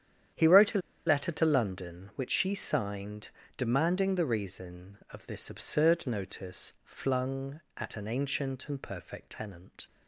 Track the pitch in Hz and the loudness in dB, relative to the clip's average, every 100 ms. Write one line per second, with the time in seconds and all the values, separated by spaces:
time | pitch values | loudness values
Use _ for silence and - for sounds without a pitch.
0 | _ _ _ - 156 185 208 202 - _ | _ _ _ 2 8 8 8 2 -4 _
1 | - 143 - 151 160 143 107 92 87 85 | 0 0 0 2 4 4 2 -2 -8 -8
2 | 95 - 127 - 185 202 - 139 101 101 | -10 -6 -2 0 0 0 2 2 0 -4
3 | 101 104 - - - - 117 127 165 180 | -6 -8 -10 -18 -18 -4 2 4 4 2
4 | 196 185 147 113 98 - 90 90 92 101 | 2 2 2 0 -2 -6 -10 -10 -12 -16
5 | - 101 - 107 - 104 - - 160 170 | -14 -12 -8 -8 -8 -6 -2 4 4 4
6 | 131 107 95 - 92 - - _ _ - | 0 -2 -4 -8 -8 -6 -8 _ _ -4
7 | 139 127 131 135 135 147 _ - 110 110 | 0 0 0 -4 -6 -10 _ -10 -8 -6
8 | 104 123 143 - 135 131 - 139 - 95 | -4 -2 -2 -2 -4 -4 -6 -6 -6 -8
9 | - 92 _ - 107 87 95 - - _ | -8 -14 _ -8 -8 -8 -16 -16 -18 _